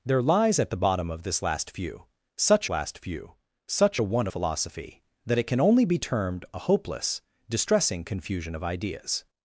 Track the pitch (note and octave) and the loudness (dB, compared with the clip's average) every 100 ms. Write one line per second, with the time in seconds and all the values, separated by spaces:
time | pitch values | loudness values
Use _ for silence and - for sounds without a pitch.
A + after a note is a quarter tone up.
0 | B2 C3 B2+ F#3+ A3+ F3 A2+ F#2+ F#2+ F#2 | 2 2 4 4 4 2 0 2 2 2
1 | E2+ E2 F2+ - F#2 D#2 - - E2+ - | -2 -4 -4 -2 -2 -2 -6 -6 -6 -8
2 | - _ _ - - G#3 - D#2+ D2 - | -18 _ _ -4 4 4 4 -2 -4 -8
3 | F#2+ D2+ - _ _ _ - - G3+ - | -8 -8 -10 _ _ _ -8 2 2 2
4 | G#2 A#2 G#2+ - E2+ D#2 - - - - | 0 0 -2 -2 -2 -2 -6 -8 -14 -18
5 | _ _ - A#2+ A#2 B2 E3+ B3 G#3 F3 | _ _ -2 0 2 2 4 6 4 0
6 | - A#2+ F#2 F2+ - F#2 - G3+ - C2 | 0 -2 -2 -4 -8 -8 0 0 0 -6
7 | - - _ _ - A2+ - G#3+ - F2+ | -6 -6 _ _ -4 -4 2 2 2 -4
8 | E2 G2 - F#2 D#2+ D#2+ F2 F2 G2+ C2+ | -4 -6 -2 -4 -4 -4 -4 -4 -4 -6
9 | - - _ _ | -6 -8 _ _